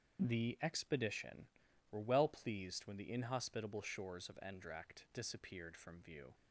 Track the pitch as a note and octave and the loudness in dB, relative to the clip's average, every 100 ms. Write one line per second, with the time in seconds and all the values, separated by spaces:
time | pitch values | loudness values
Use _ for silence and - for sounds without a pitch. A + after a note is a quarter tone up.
0 | _ - B2+ A#2 A#2 - D#3+ - - C#3+ | _ 2 4 6 4 2 0 0 0 2
1 | A2 - - - - - - - _ G#2 | 2 0 -6 -10 -14 -20 -20 -20 _ -4
2 | G#2+ C3 D3+ - B2 G2+ F#2 - - G2+ | 6 8 8 4 -2 0 -2 -4 -4 -6
3 | G2+ A#2+ A#2+ B2+ - A2+ G#2+ G#2+ - - | -2 -2 0 0 0 -2 -2 -4 -4 -4
4 | F#2+ F2 - - F#2+ F#2+ F2 D#2+ E2+ - | -4 -6 -8 -8 -8 -8 -6 -8 -8 -16
5 | - - A#2 A2 - F#2+ E2 - - E2+ | -8 -4 -4 -6 -8 -8 -8 -10 -12 -12
6 | F2 D#2 B1+ - - | -12 -12 -12 -16 -20